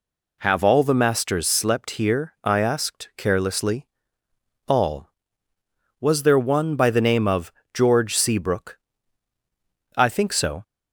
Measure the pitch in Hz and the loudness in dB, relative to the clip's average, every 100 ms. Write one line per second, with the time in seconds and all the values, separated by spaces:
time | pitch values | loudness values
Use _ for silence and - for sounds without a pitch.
0 | _ _ _ _ 98 95 101 135 143 127 | _ _ _ _ 0 2 4 4 2 2
1 | 117 117 - 90 76 - 107 117 - - | 2 0 -4 -4 -2 -2 0 -2 -4 -4
2 | 107 127 156 _ 104 104 110 151 - _ | -2 -2 -4 _ -2 0 0 -2 -8 _
3 | - - 107 95 95 - 104 117 _ _ | -20 -6 -2 0 0 -2 -4 -4 _ _
4 | _ _ _ _ _ _ - 135 90 71 | _ _ _ _ _ _ -2 0 0 -4
5 | - _ _ _ _ _ _ _ _ _ | -14 _ _ _ _ _ _ _ _ _
6 | 139 151 147 139 123 147 160 143 123 117 | -2 2 2 2 2 -2 -2 0 2 2
7 | 117 117 104 95 85 _ _ - 123 120 | 2 2 2 0 -4 _ _ 0 2 2
8 | 113 - - 107 87 90 - - _ _ | 0 -2 -2 -2 -2 -6 -8 -20 _ _
9 | _ _ _ _ _ _ _ _ _ - | _ _ _ _ _ _ _ _ _ 0
10 | 123 - 208 - 80 76 - _ _ | 0 0 -4 -2 -4 -6 -16 _ _